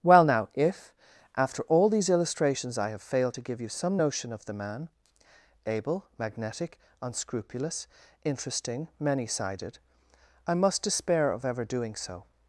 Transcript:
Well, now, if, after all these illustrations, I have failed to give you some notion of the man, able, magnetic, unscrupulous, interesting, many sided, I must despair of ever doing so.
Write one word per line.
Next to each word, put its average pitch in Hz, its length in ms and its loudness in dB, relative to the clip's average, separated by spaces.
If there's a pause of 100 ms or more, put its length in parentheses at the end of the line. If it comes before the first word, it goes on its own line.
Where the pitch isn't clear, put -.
Well, 175 220 10
now, 117 300 4
if, 160 380 0 (440)
after 131 260 0
all 170 240 6
these 208 220 2
illustrations, 147 680 0
I 104 140 -2
have 107 140 -10
failed 127 320 0
to 127 80 -10
give 120 180 -8
you 117 80 -6
some 180 300 -2
notion 147 360 0
of 113 140 -10
the 107 80 -10
man, 104 380 -8 (760)
able, 113 400 -2 (140)
magnetic, 110 600 -6 (220)
unscrupulous, 123 880 -6 (380)
interesting, 135 640 -6 (100)
many 139 280 -2
sided, 95 520 -6 (680)
I 170 60 0
must 185 280 2
despair 165 480 0
of 123 140 -4
ever 123 200 -2
doing 113 300 -4
so. 90 300 -12 (240)